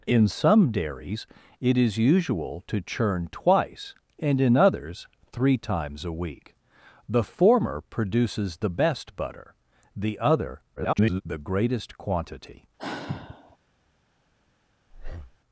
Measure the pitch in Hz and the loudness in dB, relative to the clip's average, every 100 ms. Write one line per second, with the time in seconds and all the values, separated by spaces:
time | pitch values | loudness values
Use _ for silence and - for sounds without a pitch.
0 | - 120 104 - 151 220 151 104 78 69 | 4 4 4 4 4 6 4 0 -4 -6
1 | 76 110 - - - _ 127 123 120 101 | -8 -8 -8 -20 -20 _ 0 4 2 4
2 | 117 185 170 92 69 78 - 107 - - | 4 4 2 -4 -4 -8 -6 -6 -6 -2
3 | 110 92 85 - 170 190 101 - - - | -2 -2 -4 -2 2 2 0 -10 -18 -18
4 | _ - 147 135 127 123 190 87 73 87 | _ -6 -2 2 4 6 4 2 -10 -14
5 | - _ _ 120 135 127 - 90 76 73 | -18 _ _ 0 2 2 0 -4 -4 -6
6 | 85 82 85 - - _ _ _ - - | -8 -6 -8 -8 -20 _ _ _ -20 -20
7 | - 117 110 - 190 240 - 73 - - | -2 -2 -2 2 4 4 0 -4 -6 -4
8 | 104 117 120 - 101 - 101 87 160 143 | 0 2 0 -2 -6 -2 -4 0 -2 -2
9 | - - 69 50 - _ _ _ _ 104 | -10 -8 -8 -8 -20 _ _ _ _ -6
10 | 104 107 117 151 71 64 _ - - - | -4 0 2 2 0 -8 _ -6 -2 2
11 | 107 92 - 80 76 95 120 123 - - | 2 2 -4 -8 -2 0 0 -2 -8 -12
12 | - 90 82 69 - - _ _ - - | -4 -4 -4 -12 -16 -20 _ _ -10 -10
13 | - - - - - _ _ _ _ _ | -8 -10 -10 -20 -20 _ _ _ _ _
14 | _ _ _ _ _ _ _ _ _ - | _ _ _ _ _ _ _ _ _ -12
15 | - 90 - _ _ | -10 -10 -14 _ _